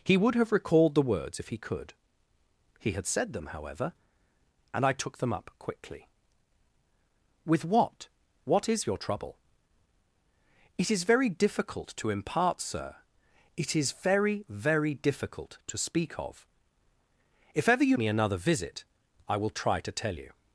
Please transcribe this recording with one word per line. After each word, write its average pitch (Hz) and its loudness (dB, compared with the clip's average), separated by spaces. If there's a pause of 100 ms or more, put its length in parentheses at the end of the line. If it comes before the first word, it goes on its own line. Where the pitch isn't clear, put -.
He 190 6
would 233 4
have 233 2
recalled 160 4
the 151 6
words 95 -2
if - -10
he - -6
could. - -8 (840)
He 104 -2
had 92 -6
said 233 -2
them, 82 -8
however, 76 -8 (800)
and 117 0
I 135 4
took - -8
them 127 -2
up 90 -6
quickly. - -12 (1400)
"With 160 2
what? 190 0 (340)
What 185 2
is 220 0
your 98 -2
trouble?" - -6 (1400)
"It 185 0
is 196 2
very 240 4
difficult - -2
to 110 -2
impart, 156 0
sir. 69 -8 (600)
It - -4
is 151 0
very, 202 0
very 151 0
difficult - -4
to - -8
speak - -4
of. - -12 (1080)
If 156 2
ever 247 6
you 262 4
me 110 2
another 107 2
visit, 90 -2 (420)
I 104 0
will 104 -2
try 95 0
to 104 -8
tell 95 -6
you." 67 -16 (220)